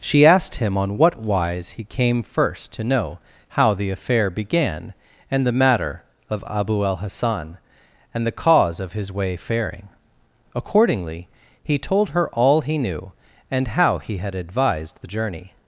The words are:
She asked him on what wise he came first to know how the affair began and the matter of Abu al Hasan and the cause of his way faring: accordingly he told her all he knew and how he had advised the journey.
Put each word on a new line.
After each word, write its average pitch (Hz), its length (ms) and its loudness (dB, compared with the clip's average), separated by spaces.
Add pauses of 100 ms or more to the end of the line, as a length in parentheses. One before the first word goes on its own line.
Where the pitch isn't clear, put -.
She 143 220 6
asked 175 300 6
him 98 240 0
on 98 180 -2
what 156 240 2
wise 90 520 -2
he 107 120 -10
came 120 380 0
first - 500 -2
to 107 100 -8
know 110 380 -2 (300)
how 117 240 4
the 95 160 -2
affair 104 400 0
began 98 640 -2 (360)
and 135 160 0
the 120 60 2
matter 110 520 0 (260)
of 107 180 -2
Abu 104 360 0
al 95 120 0
Hasan 92 640 -4 (560)
and 117 120 -2
the 113 60 0
cause 107 480 4
of 92 140 -6
his 98 180 -4
way 95 240 -2
faring: 98 540 -4 (640)
accordingly 98 760 0 (340)
he 147 160 0
told 196 320 -2
her 170 200 0
all 135 320 4
he 151 160 -4
knew 92 340 -4 (380)
and 131 180 -2
how 120 300 2
he - 180 -6
had 95 200 -6
advised 92 680 -2
the - 60 -14
journey. 98 460 -6 (140)